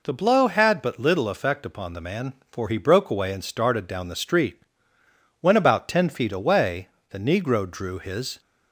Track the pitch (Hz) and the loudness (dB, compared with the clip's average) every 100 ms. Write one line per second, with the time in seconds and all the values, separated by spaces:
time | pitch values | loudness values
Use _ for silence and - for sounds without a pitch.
0 | - 127 202 262 247 208 220 180 131 - | -6 -2 2 4 4 4 2 2 -4 0
1 | 131 175 107 95 139 139 87 107 90 85 | 2 2 0 -2 -2 -4 -8 -10 -10 -8
2 | 85 104 131 - _ - 104 110 143 185 | -8 -6 -8 -10 _ -8 -4 0 6 4
3 | 196 101 95 95 - - 117 113 87 92 | 4 -4 -2 -4 -8 -2 0 0 -4 -8
4 | 90 82 - 175 127 - _ _ _ _ | -8 -8 0 0 0 -6 _ _ _ _
5 | _ _ _ _ 175 220 151 107 - 170 | _ _ _ _ 2 6 4 2 0 0
6 | 175 - 113 95 120 196 104 87 92 _ | 0 -2 -4 -2 0 2 0 -4 -10 _
7 | _ 98 113 196 156 113 95 - 95 92 | _ -6 0 0 2 -2 -2 -6 -8 -8
8 | 98 95 135 - _ _ _ | -8 -8 -8 -12 _ _ _